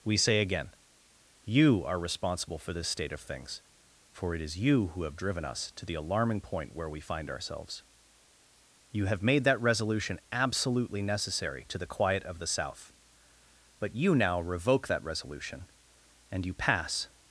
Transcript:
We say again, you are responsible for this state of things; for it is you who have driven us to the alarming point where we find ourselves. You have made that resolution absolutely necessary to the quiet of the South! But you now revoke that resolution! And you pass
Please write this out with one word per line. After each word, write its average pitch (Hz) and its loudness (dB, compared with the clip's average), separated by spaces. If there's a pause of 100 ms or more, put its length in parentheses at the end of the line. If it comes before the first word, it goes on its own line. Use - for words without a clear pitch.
We 107 4
say 107 4
again, 90 -2 (720)
you 127 6
are 87 0
responsible 85 -2
for - -6
this 85 -2
state 73 -4
of 73 -6
things; - -10 (500)
for 87 -4
it 82 -2
is 78 -6
you 120 4
who 85 -6
have 76 -6
driven 87 -4
us - -8
to - -12
the 85 -6
alarming 98 0
point - -6
where 80 -4
we 76 -6
find 80 -6
ourselves. - -8 (1080)
You 104 0
have 98 0
made 131 4
that 120 4
resolution 110 2 (120)
absolutely 123 0
necessary 95 -2
to - -8
the 87 -4
quiet 95 2
of 82 -10
the 82 -6
South! - -4 (880)
But 104 -4
you 170 4
now 90 4
revoke 90 2
that 85 0
resolution! 78 -8 (600)
And 92 -2
you 90 -2
pass - 0 (220)